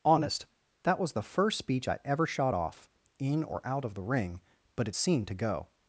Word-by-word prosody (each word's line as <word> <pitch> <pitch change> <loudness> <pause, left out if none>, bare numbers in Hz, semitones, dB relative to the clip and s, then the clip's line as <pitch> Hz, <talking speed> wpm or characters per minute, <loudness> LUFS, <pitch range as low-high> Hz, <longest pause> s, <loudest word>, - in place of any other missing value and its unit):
Honest, 155 -1 +5 0.4
that 180 +2 +4
was 180 -6 0
the 110 - -2
first 195 - +2
speech 130 -1 -1
I - - 0
ever 140 +4 +3
shot 135 -4 +2
off, 80 -3 -3 0.3
in 145 +3 +1
or 150 - -6
out 135 +1 -1
of 115 -5 -5
the 100 - -8
ring, 95 -7 -1 0.4
but - - 0
it - - -4
seemed 155 - +3
to - - -4
go. 105 +1 -2
135 Hz, 215 wpm, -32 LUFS, 110-155 Hz, 0.4 s, Honest